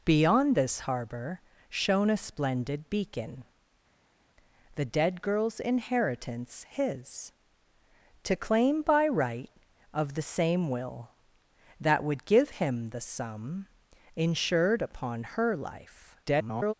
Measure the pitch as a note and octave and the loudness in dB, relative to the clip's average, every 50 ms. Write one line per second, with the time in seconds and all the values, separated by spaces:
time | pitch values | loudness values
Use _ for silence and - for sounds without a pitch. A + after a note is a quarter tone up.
0 | _ - D#3+ D3+ D#3 D#3+ G3+ B3+ C#4+ D4 B3 D3 C3 B2 - - - - B2+ B2 | _ 4 4 6 6 6 6 4 4 4 4 2 2 0 -2 -4 -2 -4 -4 -4
1 | A#2+ A2 - A#2+ A#2+ D3 F#3 - _ _ _ _ - _ - - - - F#3+ G3 | -4 -8 -8 -8 -8 -8 -8 -10 _ _ _ _ -20 _ -6 -2 2 2 4 4
2 | G#3 G#3+ G#3+ G#3 - - - - C#3+ C3 C3 B2+ A#2+ C3+ C#3+ D3 D#3 _ G3+ G#3 | 4 4 2 2 -2 -8 -4 -2 -2 0 0 -2 -2 -2 -4 -6 -4 _ -2 -2
3 | G3 - - A#2+ A2 A#2+ B2 C3 A#2+ _ _ _ _ _ _ _ _ _ _ _ | -2 -4 -6 -8 -8 -8 -10 -14 -16 _ _ _ _ _ _ _ _ _ _ _
4 | _ _ _ _ _ _ _ _ _ _ _ _ _ - - - C#3+ A#2 - D3+ | _ _ _ _ _ _ _ _ _ _ _ _ _ -12 -6 -6 -6 0 2 2
5 | D#3 F3+ F#3 F3 - G3+ G3+ G#3 A3 A3+ - - - A#3+ B3 B3 - - B3 B3 | 2 2 0 -2 -2 -2 0 0 0 -2 -2 -4 -2 0 0 -2 0 0 0 2
6 | A3 D3 B2 - - - A#2 A#2+ B2 - - - - - - - C#4 A#3+ C#3+ B2 | 2 0 -2 -4 -6 -8 -6 -8 -8 -10 -10 -14 -14 -10 -4 -2 -2 -2 -2 -6
7 | B2+ - - - - - _ _ _ _ _ _ _ _ _ _ _ _ _ _ | -10 -12 -12 -12 -12 -12 _ _ _ _ _ _ _ _ _ _ _ _ _ _
8 | _ _ - - _ - F#3+ - - - A3 A3+ A#3+ C4+ D4 D#4 D4+ - D4+ D4 | _ _ -20 -14 _ -4 -4 -4 0 0 2 4 4 4 2 2 2 4 4 4
9 | D4+ D#4 C4 E3 C3+ A#2+ A#2 A#2+ C3+ - _ _ _ _ _ _ _ _ - D3+ | 4 4 2 2 0 0 -2 -8 -10 -14 _ _ _ _ _ _ _ _ -4 -4
10 | D3+ C#3+ C#3 D#3+ D3+ - - - E3 E3 F3 F3+ F3+ D3 B2+ B2 B2+ B2+ B2 B2 | -4 -2 -4 -6 -6 -4 -2 0 2 2 2 2 0 0 -2 -4 -4 -8 -10 -12
11 | A#2 - _ _ _ _ _ _ _ _ _ _ _ - - - - D#3 D3+ - | -14 -16 _ _ _ _ _ _ _ _ _ _ _ -20 -18 -2 2 2 2 4
12 | - D3+ D3 C3 _ - G3+ A#3 C#4+ C#4+ - - E3+ C#3+ B2 A#2+ A#2 A2 G#2+ A#2+ | 2 -2 -2 -2 _ 6 6 6 6 4 -2 -2 -2 0 0 -2 -4 -6 -8 -8
13 | - - - - B2 A2+ A2 G#2+ A2 C3 E3+ G3 G3 _ - _ _ _ - _ | -8 -6 -6 -6 -6 -8 -8 -10 -8 -8 -8 -8 -10 _ -20 _ _ _ -20 _
14 | - - - - D#3+ E3 E3 - - - F3+ E3 E3+ G3 A3+ A3 D#3 - - - | -20 -12 -4 0 0 0 0 0 0 2 2 4 4 4 2 0 -2 -6 -6 -6
15 | C#3+ B2 A#2 A#2 A#2 - - - A#3 A#3 G#3 D3 - - - - - - - - | -6 -4 -4 -4 -6 -6 -2 0 0 0 0 -2 -6 -8 -10 -12 -18 -20 -20 -20
16 | - - - _ _ - C#3+ D3+ A2 A#2 F3+ - G#3 G#3+ G#3+ | -20 -20 -20 _ _ 0 0 2 2 0 -2 -2 0 0 0